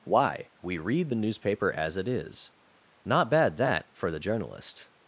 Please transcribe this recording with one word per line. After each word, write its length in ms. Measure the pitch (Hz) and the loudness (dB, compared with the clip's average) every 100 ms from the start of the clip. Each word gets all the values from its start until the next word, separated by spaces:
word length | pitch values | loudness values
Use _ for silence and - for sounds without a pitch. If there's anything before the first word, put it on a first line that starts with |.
"Why, 460 | - 110 135 67 - _ | 4 4 4 -2 -12 _
we 160 | 90 87 | -6 -4
read 340 | 85 156 165 | 0 0 0
the 60 | |
newspaper 580 | 117 107 107 104 101 95 | 0 0 0 -2 2 0
as 240 | - 78 90 | 0 -2 -2
it 100 | 101 | -2
is!" 460 | 123 - - - _ _ _ _ _ | -2 -4 -10 -12 _ _ _ _ _
"Not 260 | 98 143 135 | 0 2 4
bad 260 | 156 131 78 | 4 4 2
that, 300 | 135 90 - | 0 0 -4
for 200 | - 90 | -4 -4
the 80 | 78 | -2
journalist! 680 | 90 110 90 50 - - - _ | -2 -2 -4 -10 -12 -14 -18 _